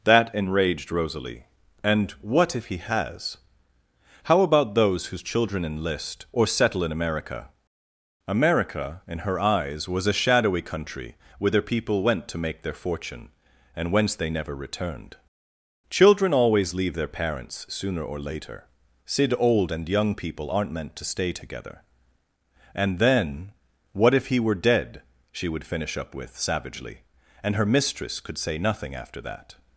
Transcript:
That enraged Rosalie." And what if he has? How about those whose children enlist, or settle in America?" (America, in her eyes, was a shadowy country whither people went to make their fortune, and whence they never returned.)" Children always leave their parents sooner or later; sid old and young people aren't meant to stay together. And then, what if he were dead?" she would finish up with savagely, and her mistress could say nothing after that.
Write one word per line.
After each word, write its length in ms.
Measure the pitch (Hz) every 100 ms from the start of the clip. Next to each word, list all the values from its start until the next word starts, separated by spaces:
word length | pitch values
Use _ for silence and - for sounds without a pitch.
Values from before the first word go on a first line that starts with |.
That 300 | 107 117 113
enraged 580 | 104 95 95 95 82 -
Rosalie." 540 | 85 80 73 62 58 - _ _ _
And 260 | 104 107 101 -
what 340 | 104 139 175
if 100 | 123 -
he 100 | 90
has? 600 | - 113 67 95 - - _ _ _ _ _ _ _ _
How 180 | - 175
about 320 | 185 151 123
those 320 | 104 107 90 -
whose 140 | 90
children 420 | - 117 110 98
enlist, 640 | 82 78 82 73 - - -
or 160 | - 107
settle 360 | - 120 95
in 80 | 82
America?" 580 | 78 85 78 - 60 - _ _ _ _ _ _ _ -
(America, 760 | 101 156 151 95 76 69 85 -
in 120 | 82
her 200 | 101 90
eyes, 480 | 104 101 71 76 85
was 200 | 90 95
a 60 |
shadowy 500 | 101 - 123 107 90
country 520 | - 80 76 67 58 - _ -
whither 220 | 101 101
people 420 | - 117 113 104
went 260 | 104 98 76
to 100 | 85
make 240 | 82 78
their 100 | 78
fortune, 580 | 73 90 82 - 60 57 _ _ _ _ -
and 160 | 85
whence 220 | 101 104
they 160 | - 80
never 260 | 80 76 69
returned.)" 600 | 69 - 90 65 50 - _ _ _ _ _ _ _
Children 420 | - 190 196 190
always 440 | 139 120 107 90 90
leave 180 | 92
their 140 | 80 76
parents 580 | - 82 69 58 - -
sooner 360 | - 98 87
or 160 | 71 73
later; 480 | 71 78 - 55 _ _ _ _ -
sid 280 | - 139 120
old 340 | 120 110 87
and 180 | 82 80
young 240 | 101 107
people 380 | 101 87 - 73
aren't 200 | 98 101
meant 240 | 80 71 -
to 60 |
stay 280 | - - 92
together. 500 | 85 62 60 - - _ _ _ _ _ _ _ _ -
And 260 | - 98 90
then, 520 | 117 131 80 71 98 _ _ _ _
what 200 | 92 117
if 140 | 131 -
he 100 | 127
were 160 | 110
dead?" 480 | 98 117 113 62 - _ _ _
she 160 | - 87
would 160 | 80 -
finish 320 | 82 76 78
up 160 | 69
with 240 | 71 62 -
savagely, 640 | - 80 64 - 60 55 _ _ _ _
and 140 | 104 101
her 100 | 104
mistress 540 | 135 139 - 64 -
could 180 | - 80
say 200 | - 80
nothing 360 | 104 104 69
after 260 | 65 - 65
that. 340 | 58 50 - - _